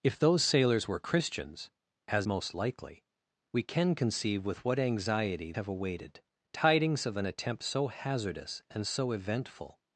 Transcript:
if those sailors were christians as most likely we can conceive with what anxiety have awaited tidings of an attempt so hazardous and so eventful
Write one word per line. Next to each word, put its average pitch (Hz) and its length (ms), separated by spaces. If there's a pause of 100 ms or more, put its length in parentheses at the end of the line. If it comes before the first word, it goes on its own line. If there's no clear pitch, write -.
if - 140
those 170 260
sailors 123 440
were 92 120
christians - 680 (380)
as 104 200
most 98 300
likely 87 500 (480)
we 120 100
can 175 320
conceive 104 520
with 95 180
what 127 160
anxiety 107 720
have 101 180
awaited 92 500 (320)
tidings 156 540
of 107 100
an 98 100
attempt 113 380
so 139 240
hazardous 107 840
and 107 160
so 127 260
eventful 104 680 (160)